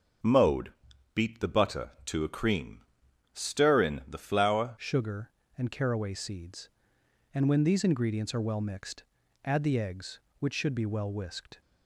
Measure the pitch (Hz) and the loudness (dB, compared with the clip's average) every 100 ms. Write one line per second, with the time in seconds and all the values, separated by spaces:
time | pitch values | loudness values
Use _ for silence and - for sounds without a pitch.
0 | _ _ 110 135 92 65 - _ - - | _ _ 4 6 6 2 -6 _ -20 -20
1 | _ - 113 - 90 107 101 69 58 - | _ -2 -2 -2 0 2 2 -2 -10 -12
2 | - 80 78 - 113 95 60 52 _ _ | -6 -4 -4 -2 0 0 -4 -18 _ _
3 | _ _ _ - - - 147 139 85 69 | _ _ _ -12 -6 2 4 6 4 0
4 | 65 71 - 101 101 107 123 113 - 139 | -10 -14 -2 2 2 2 -2 -8 -2 -2
5 | 110 104 113 _ _ - 123 - 131 113 | -2 -8 -10 _ _ -6 -6 -2 -2 -2
6 | 104 95 - 95 85 - - _ _ _ | -4 -8 -8 -10 -12 -16 -20 _ _ _
7 | _ _ _ 135 135 143 151 190 190 131 | _ _ _ 0 4 4 4 4 4 2
8 | 117 107 110 120 110 107 104 95 - - | 2 0 -2 -2 0 -2 -2 -6 -10 -14
9 | _ _ _ _ - 147 147 127 101 92 | _ _ _ _ -2 0 2 0 -2 -6
10 | - - _ _ 143 - 156 120 107 107 | -12 -16 _ _ -4 0 -2 0 0 0
11 | 101 104 90 - - - _ _ | -2 -4 -6 -10 -14 -20 _ _